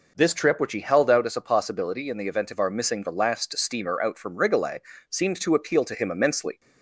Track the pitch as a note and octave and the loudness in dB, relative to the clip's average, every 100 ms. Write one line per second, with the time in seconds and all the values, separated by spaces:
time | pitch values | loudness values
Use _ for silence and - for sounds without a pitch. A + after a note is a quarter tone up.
0 | _ - E3 - D3+ D3 C#3 G#2 - C#3+ | _ 2 2 4 2 2 -2 -4 4 4
1 | B2+ A#2+ A#2 - - A2+ - G2 F2+ G#2 | 6 4 4 -6 0 0 2 -4 -4 -4
2 | C#3 A2 G2 G#2 G2+ F#2+ F#2+ G#2 A#2 G#2+ | -6 -6 -2 -2 -4 -2 -2 0 -2 -4
3 | - E2+ A2 A2+ - - - A#2+ F2+ F2+ | -4 0 0 0 -6 -6 -4 -4 -4 -2
4 | A2 - G2+ F2 G#3 B2+ D2+ C#2+ - - | -2 -4 -12 -2 2 2 0 -8 -14 -20
5 | _ - F#3 F#3 - D#3 - D#3 B2 G#2+ | _ -4 -2 -2 0 0 2 0 0 -4
6 | G#2 F2 C#3 C#3+ - - _ _ | -4 0 0 0 -8 -10 _ _